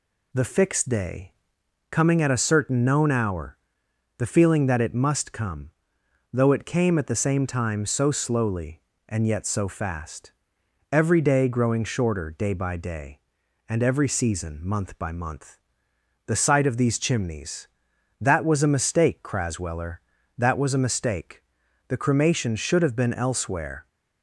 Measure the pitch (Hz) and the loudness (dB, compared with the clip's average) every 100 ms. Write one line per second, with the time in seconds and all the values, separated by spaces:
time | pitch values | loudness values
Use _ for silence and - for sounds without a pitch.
0 | _ _ _ 127 123 - 190 - - 113 | _ _ _ -4 -2 2 0 0 -2 -2
1 | 90 85 92 _ _ _ _ _ _ - | -4 -8 -16 _ _ _ _ _ _ 2
2 | 165 170 147 123 - 160 - 127 123 143 | 4 4 2 0 2 2 2 2 4 4
3 | 151 131 107 90 69 - _ _ _ _ | 2 2 -2 -4 -10 -16 _ _ _ _
4 | _ - 120 170 170 160 131 120 113 117 | _ -8 0 4 6 4 4 2 0 0
5 | 143 143 - - 107 78 71 _ _ _ | 0 -2 -6 -8 -8 -6 -12 _ _ _
6 | _ _ _ 120 135 135 - 170 180 165 | _ _ _ 2 4 2 0 0 2 2
7 | - 120 139 139 135 131 113 104 104 - | 0 -2 0 0 0 -2 -2 -2 -4 0
8 | 143 143 - 117 110 90 78 80 _ _ | 0 0 -2 0 0 -2 -8 -14 _ _
9 | _ 110 110 104 - - 98 - 101 80 | _ -2 0 0 -2 -4 -4 -4 -6 -6
10 | 76 - - _ _ _ _ _ _ 147 | -12 -18 -20 _ _ _ _ _ _ 0
11 | 165 170 147 135 131 120 117 113 107 - | 4 2 4 2 2 2 0 0 -2 -2
12 | 117 101 78 78 104 92 92 87 87 80 | 0 0 -6 -4 -4 -2 -4 -6 -8 -10
13 | 69 69 _ _ _ _ _ 113 123 135 | -12 -18 _ _ _ _ _ 0 2 2
14 | 139 - 120 95 82 73 90 104 92 - | 0 2 0 0 -6 -8 -4 -4 -4 -8
15 | 85 85 82 76 - - _ _ _ _ | -8 -6 -8 -10 -18 -20 _ _ _ _
16 | _ _ - 107 - 143 139 117 123 - | _ _ -4 0 4 4 4 2 0 0
17 | - 120 90 76 73 - - _ _ _ | -2 -2 -2 -8 -12 -14 -16 _ _ _
18 | _ _ 117 151 160 147 151 139 - 165 | _ _ 2 2 4 2 2 2 2 4
19 | 156 - - 101 85 82 87 82 85 85 | 2 2 -8 -4 -4 -6 -8 -6 -8 -10
20 | _ _ _ - 120 120 139 135 127 - | _ _ _ -2 0 2 0 0 0 -2
21 | 123 92 - - _ _ _ _ _ 131 | -2 -4 -8 -20 _ _ _ _ _ -4
22 | - 139 156 170 120 110 - 175 160 117 | 0 2 2 2 -2 -4 0 2 2 0
23 | 120 110 127 123 - 90 73 69 _ _ | -2 0 -2 -2 -4 -6 -6 -12 _ _
24 | _ _ | _ _